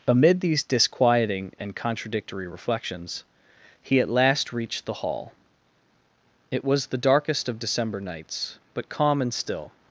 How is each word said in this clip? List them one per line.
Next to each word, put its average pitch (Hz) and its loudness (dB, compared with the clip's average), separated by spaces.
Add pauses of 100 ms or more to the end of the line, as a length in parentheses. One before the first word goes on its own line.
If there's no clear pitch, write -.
Amid 151 6
these 160 0
disquieting 117 2
and 101 -8
contradictory 107 -6
reflections, 87 -6 (580)
he 131 4
at 104 2
last 131 2
reached 117 -6
the 110 -4
Hall. 73 -6 (1160)
It 131 -2
was 135 0
the 131 -4
darkest 139 2
of 113 -6
December 110 -4
nights, 82 -10 (160)
but - -6
calm 147 2
and 123 -2
still. 82 -6 (180)